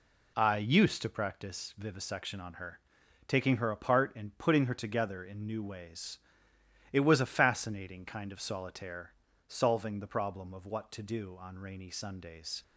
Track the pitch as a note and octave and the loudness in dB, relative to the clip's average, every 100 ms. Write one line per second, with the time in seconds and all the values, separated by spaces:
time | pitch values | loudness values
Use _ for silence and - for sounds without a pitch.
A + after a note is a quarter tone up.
0 | _ _ _ - A2 G#2 G#2+ E3+ G#3 - | _ _ _ 2 4 4 4 6 6 4
1 | A2 - G2+ - G2 - - - G#2+ F#2 | -4 -2 -4 -4 -10 -10 -12 -8 -8 -8
2 | - F#2+ - G2 F2+ E2+ F2+ F2+ _ _ | -6 -6 -6 -8 -10 -10 -12 -12 _ _
3 | _ _ - C3+ C3+ A#2+ A#2 G#2+ - B2+ | _ _ 2 4 4 4 2 -2 4 6
4 | C3+ A#2 G#2 _ - D#3 B2+ B2 G#2+ A#2 | 6 -4 -12 _ 4 6 4 -2 -2 0
5 | A2 F#2+ F#2 G2+ G#2 A2 G2+ F#2+ E2+ E2 | 0 -4 -10 -8 -4 -4 -6 -8 -12 -12
6 | - - _ _ _ _ _ _ _ C#3 | -12 -12 _ _ _ _ _ _ _ 4
7 | C#3+ D3 B2 - C3 A#2 A2+ G2+ F#2 F#2 | 6 6 4 4 4 4 -4 -6 -8 -12
8 | F2+ G#2+ G2+ F#2+ - G2 F#2 - F#2+ F2 | -10 -8 -8 -8 -6 -6 -6 -10 -10 -10
9 | F2 _ _ _ _ - B2 A2+ A2 G2+ | -12 _ _ _ _ 2 2 2 -2 -6
10 | G2+ A#2 G2+ F#2 F#2 F#2+ G2 G#2+ - - | -4 -2 -2 -6 -12 -12 -8 -8 -8 -12
11 | G#2 A2+ G2 F2+ F2+ F#2 F#2+ F#2+ F#2 - | -6 -6 -6 -12 -12 -12 -12 -12 -12 -10
12 | G#2 F#2+ F2 E2 E2 - _ | -8 -10 -12 -14 -12 -12 _